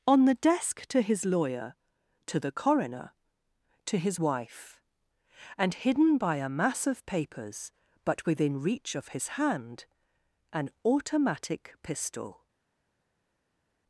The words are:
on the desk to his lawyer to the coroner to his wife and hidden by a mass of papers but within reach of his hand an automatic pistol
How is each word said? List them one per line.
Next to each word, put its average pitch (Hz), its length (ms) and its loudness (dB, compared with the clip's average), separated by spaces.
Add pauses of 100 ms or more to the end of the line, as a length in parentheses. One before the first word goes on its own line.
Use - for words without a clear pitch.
on 269 180 8
the 262 80 6
desk - 540 0
to 262 160 2
his 196 220 0
lawyer 131 500 0 (500)
to - 140 -2
the 139 140 -2
coroner 165 600 0 (720)
to - 140 -2
his 180 200 -2
wife 135 640 -4 (800)
and 185 160 0
hidden 285 440 4
by 175 180 0
a 135 120 -4
mass 175 380 -2
of 269 200 -4
papers 139 680 -6 (320)
but - 200 -2
within 147 360 0
reach 165 340 -4
of 143 140 -8
his - 340 -8
hand 127 440 -4 (680)
an 147 180 -4 (160)
automatic 262 960 0
pistol 110 600 -8 (1500)